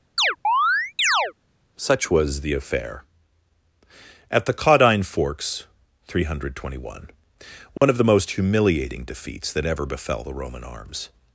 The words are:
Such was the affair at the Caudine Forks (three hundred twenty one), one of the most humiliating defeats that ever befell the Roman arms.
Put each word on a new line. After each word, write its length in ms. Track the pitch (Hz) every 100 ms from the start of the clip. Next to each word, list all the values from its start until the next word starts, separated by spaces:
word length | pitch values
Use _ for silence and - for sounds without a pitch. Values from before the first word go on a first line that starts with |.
| _ - 1077 - 855 988 1077 1077 1077 - - 453 233 - _ _ _ -
Such 340 | - 131 -
was 300 | 82 71 71
the 140 | 71
affair 500 | 69 - 65 58 57 _ _ _ _ _ _ _ _ _ - - - _
at 140 | 120 -
the 80 |
Caudine 500 | - 156 147 123 107
Forks 640 | 95 - 71 71 - - - _ _ _ -
(three 160 | 90
hundred 320 | 78 73 67 65
twenty 300 | 65 64
one), 240 | 60 50 - _ _ _ - - -
one 160 | - 139
of 80 | 120
the 60 |
most 280 | 113 101 -
humiliating 720 | - 95 107 104 78 62 -
defeats 480 | 62 - - - -
that 140 | - 78
ever 200 | 76 69
befell 380 | - - 57
the 100 | 57
Roman 300 | 67 64 62
arms. 460 | 60 58 55 - - _ _